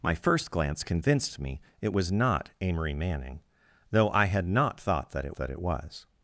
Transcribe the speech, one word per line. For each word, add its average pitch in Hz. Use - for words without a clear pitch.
My 82
first -
glance 76
convinced 123
me 67
it 107
was 92
not 104
Amory 82
Manning, 73
though 107
I 101
had 95
not 117
thought 80
that 69
it -
that 65
it 78
was. -